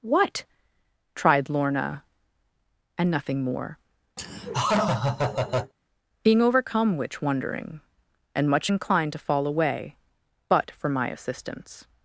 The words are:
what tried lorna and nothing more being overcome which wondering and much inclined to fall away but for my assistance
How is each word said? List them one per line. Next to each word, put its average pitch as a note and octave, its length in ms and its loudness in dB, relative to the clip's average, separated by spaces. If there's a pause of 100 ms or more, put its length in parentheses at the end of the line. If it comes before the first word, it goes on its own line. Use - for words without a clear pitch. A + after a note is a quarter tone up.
what D4 440 0 (680)
tried C#3+ 340 4
lorna C#3+ 540 -2 (960)
and F3 120 2
nothing C#3 340 -2
more C3+ 360 -6 (2500)
being A3 180 6
overcome A3+ 560 2
which - 240 -6
wondering C#3+ 600 -4 (540)
and C#3+ 140 2
much D3+ 220 2
inclined F3+ 440 0
to D3+ 60 -10
fall C#3+ 280 0
away D3 500 -2 (520)
but - 220 4
for - 180 -6
my C3 200 0
assistance - 760 -10 (180)